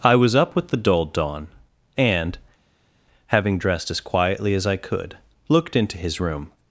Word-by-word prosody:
I 125 -1 +8
was 125 -1 +5
up 145 +5 +4
with 175 -1 -1
the - - 0
dull 100 -8 +2
dawn, 75 -1 -4 0.5
and, 90 -10 +2 0.9
having 105 -3 +2
dressed 90 -1 -1
as - - -3
quietly 95 +2 0
as 95 +1 -1
I 100 - +2
could, - - -7 0.3
looked 165 0 +2
into 115 -2 0
his 85 0 -4
room. 75 -4 -5
95 Hz, 170 wpm, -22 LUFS, 85-120 Hz, 0.9 s, I